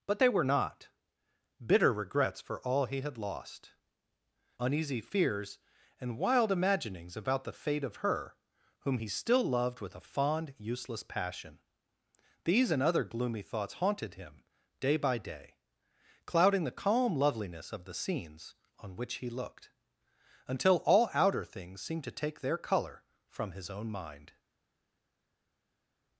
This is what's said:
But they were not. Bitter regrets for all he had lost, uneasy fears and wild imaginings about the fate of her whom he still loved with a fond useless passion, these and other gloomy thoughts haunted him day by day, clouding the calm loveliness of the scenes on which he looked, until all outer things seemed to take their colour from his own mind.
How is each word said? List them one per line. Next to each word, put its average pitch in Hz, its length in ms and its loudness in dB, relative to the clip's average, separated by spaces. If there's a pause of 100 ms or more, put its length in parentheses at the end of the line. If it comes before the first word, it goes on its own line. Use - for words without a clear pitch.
But 202 140 0
they 254 100 6
were 202 140 4
not. 131 460 0 (720)
Bitter 165 300 6
regrets 104 480 0
for - 200 -6
all 131 240 2
he 131 160 -4
had 131 180 -8
lost, - 540 -8 (840)
uneasy 139 400 0
fears 107 600 -2 (400)
and 123 180 -6
wild 220 340 2
imaginings 160 640 -2
about 131 280 -2
the 101 100 -6
fate 147 300 -4
of 120 140 -8
her 104 400 -2 (420)
whom 131 180 0
he 107 120 -4
still 240 360 2
loved 123 380 0
with 95 120 -8
a 82 60 -12
fond 147 580 -2
useless 113 460 -6
passion, 90 560 -6 (840)
these 220 260 4
and 135 140 2
other 160 200 4
gloomy 117 380 -2
thoughts 101 340 -4
haunted 185 380 -2
him 78 320 -16 (340)
day 139 180 2
by 127 200 0
day, 82 400 -10 (680)
clouding 185 360 4
the 135 160 -4
calm 220 380 2
loveliness 110 560 0
of 90 140 -8
the 87 80 -12
scenes 80 600 -6 (260)
on 95 180 -10
which 127 180 -6
he 123 140 -6
looked, - 400 -10 (760)
until 175 360 4
all 208 300 6
outer 147 320 4
things 92 340 -10
seemed 160 240 -4
to 110 80 -6
take - 300 -4
their 151 160 0
colour 95 440 -2 (260)
from 104 240 -6
his 90 180 -10
own 107 200 -6
mind. 76 440 -10 (1900)